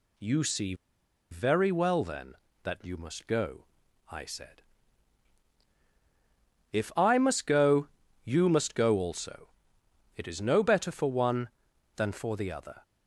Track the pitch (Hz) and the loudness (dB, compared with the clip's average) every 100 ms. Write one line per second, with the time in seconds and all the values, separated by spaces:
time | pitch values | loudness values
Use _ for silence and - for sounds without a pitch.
0 | _ _ 101 151 147 - 101 92 _ _ | _ _ -2 0 0 -4 -6 -8 _ _
1 | _ _ _ 85 120 165 190 170 175 175 | _ _ _ -4 0 2 2 0 0 0
2 | 87 71 65 - _ _ 90 90 87 87 | -2 -8 -12 -20 _ _ -8 -8 -8 -10
3 | 82 - - 113 87 65 _ _ _ _ | -10 -14 -4 -2 -2 -8 _ _ _ _
4 | _ 80 71 - 62 - _ _ _ _ | _ -14 -12 -14 -16 -20 _ _ _ _
5 | _ _ _ _ _ _ _ _ _ _ | _ _ _ _ _ _ _ _ _ _
6 | _ _ _ _ _ _ _ 107 - - | _ _ _ _ _ _ _ -2 -2 2
7 | 196 254 262 - - 147 143 143 143 _ | 4 4 4 0 2 4 6 4 0 _
8 | _ _ - 143 180 156 - - 117 104 | _ _ -2 2 4 4 0 0 2 2
9 | 87 - - - - _ _ _ _ _ | 0 -6 -12 -14 -20 _ _ _ _ _
10 | _ - 85 85 107 180 220 196 - - | _ -12 -10 -6 2 2 4 2 0 -4
11 | 143 127 123 123 120 _ _ _ _ - | -2 0 0 0 -4 _ _ _ _ -4
12 | 104 - 117 107 98 76 - - _ _ | -4 -2 -6 -4 -6 -8 -14 -20 _ _